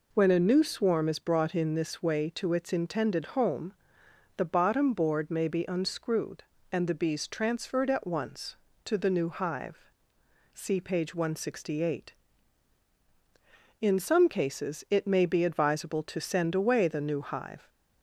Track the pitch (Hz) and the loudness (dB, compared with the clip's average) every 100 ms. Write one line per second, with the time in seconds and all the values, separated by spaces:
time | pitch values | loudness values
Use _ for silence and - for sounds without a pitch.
0 | _ - 190 180 180 285 302 - 196 165 | _ 4 6 6 6 6 4 0 2 2
1 | 156 156 - 165 160 175 160 160 160 - | 0 -2 0 0 0 0 0 -2 -4 -4
2 | 165 151 156 - 180 170 - 175 170 220 | -2 0 -2 -4 -2 -2 -2 -4 -2 -2
3 | 220 175 - 269 220 127 165 - _ _ | 0 0 -4 0 0 0 -8 -14 _ _
4 | - _ _ - 170 175 180 240 285 208 | -20 _ _ -6 0 2 2 2 0 2
5 | 160 151 156 160 160 165 170 180 185 - | 0 0 -2 -2 0 -2 -2 -2 -4 -6
6 | - 226 - - _ _ _ 180 175 160 | -2 -2 -2 -10 _ _ _ -2 -2 0
7 | 165 151 - - 220 240 - 262 262 269 | 0 -2 -6 -4 -2 -2 -4 -2 0 -2
8 | 180 165 120 - - - _ _ - 208 | -2 -4 -4 -10 -14 -16 _ _ -4 -2
9 | 196 180 170 - 180 135 - - _ _ | 2 2 0 -2 -4 -4 -8 -14 _ _
10 | _ _ _ _ _ - - 190 185 180 | _ _ _ _ _ -14 -4 -4 0 -2
11 | 160 170 160 156 - - - 151 170 143 | -2 -2 -2 -2 -6 -8 -6 -2 -2 -4
12 | - _ _ _ _ _ _ _ _ _ | -10 _ _ _ _ _ _ _ _ _
13 | _ _ _ _ _ - _ _ 214 190 | _ _ _ _ _ -20 _ _ 2 2
14 | - 339 349 196 139 - 143 156 - 202 | 4 6 6 4 -2 -2 -6 -8 0 0
15 | 202 190 175 175 175 160 147 156 156 156 | 2 2 4 4 2 2 2 2 -2 -6
16 | 151 165 - 185 165 185 202 247 170 151 | -4 -8 -2 0 0 0 2 2 2 0
17 | 147 143 - 135 - - - _ _ _ | -2 -4 -4 -8 -8 -14 -20 _ _ _